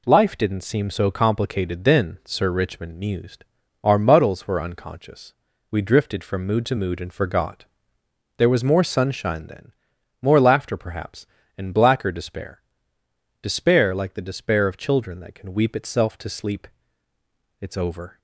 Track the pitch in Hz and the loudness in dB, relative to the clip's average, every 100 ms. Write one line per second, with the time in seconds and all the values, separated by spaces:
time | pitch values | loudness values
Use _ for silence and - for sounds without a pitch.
0 | - 165 220 - 104 95 - 110 101 - | 6 4 4 0 -4 -4 -6 -4 -4 0
1 | 101 - 113 107 101 - 87 87 107 151 | 0 2 2 2 -2 -4 -4 0 4 4
2 | 85 - - - 95 90 92 - 85 82 | 2 -8 -12 -4 -2 0 -2 -6 -12 -8
3 | 104 92 92 - - _ _ _ 107 104 | -6 -6 -10 -20 -20 _ _ _ 2 4
4 | 107 156 120 92 - 90 85 87 - 87 | 6 6 6 -2 -4 -4 -4 -10 -14 -16
5 | - - - _ _ _ _ 107 98 131 | -18 -20 -20 _ _ _ _ -4 2 2
6 | - 98 - 92 95 113 120 120 92 90 | 2 -10 -6 -6 -2 -4 -2 -4 -4 -4
7 | 90 - 92 90 82 - _ _ _ _ | -8 -4 -2 0 -2 -10 _ _ _ _
8 | _ _ _ _ 120 127 127 165 170 - | _ _ _ _ 2 2 2 2 2 0
9 | 135 131 92 80 80 - - _ _ _ | -2 -2 -6 -6 -10 -18 -20 _ _ _
10 | _ _ 131 151 123 139 - 92 90 85 | _ _ 4 6 6 4 0 -10 -8 -10
11 | - - - _ _ - 95 98 120 131 | -12 -16 -20 _ _ -12 -2 4 4 4
12 | 98 85 - 78 73 - _ _ _ _ | -2 -6 -10 -12 -14 -18 _ _ _ _
13 | _ _ _ _ 104 - - 175 101 95 | _ _ _ _ -8 -2 2 2 2 0
14 | 95 - 92 - - 107 101 - - 139 | -6 -8 -10 -10 -2 2 2 -2 -2 -2
15 | 104 90 - - 95 95 113 107 - 123 | -2 -14 -16 -16 -8 -2 -2 -2 -4 0
16 | 110 - 101 - 101 101 - _ _ _ | 0 -2 -12 -8 -6 -6 -10 _ _ _
17 | _ _ _ _ _ _ 98 98 90 85 | _ _ _ _ _ _ -10 -4 -4 -6
18 | 85 _ | -14 _